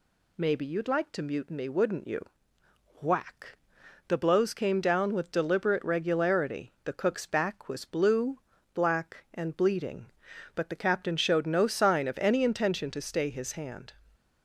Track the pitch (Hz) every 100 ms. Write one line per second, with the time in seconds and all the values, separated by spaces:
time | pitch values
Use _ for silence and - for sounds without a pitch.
0 | _ _ _ - 165 147 139 175 226 277
1 | 311 - 147 143 139 151 131 143 220 170
2 | - 107 - _ _ _ _ _ _ _
3 | 143 170 - _ - - _ _ - -
4 | _ 170 165 185 226 - 202 190 180 175
5 | 202 202 170 175 160 190 208 202 - 170
6 | 170 170 170 190 139 104 - _ - -
7 | 180 - - 156 175 - - 131 - 160
8 | 196 226 247 269 _ _ _ - 170 165
9 | 165 - _ - 165 160 185 190 143 120
10 | - _ - - - - 160 156 190 185
11 | - 165 - 160 156 165 220 - 202 165
12 | 135 - 196 262 254 220 208 185 143 143
13 | - 165 147 127 127 - 143 117 131 -
14 | _ _ _ _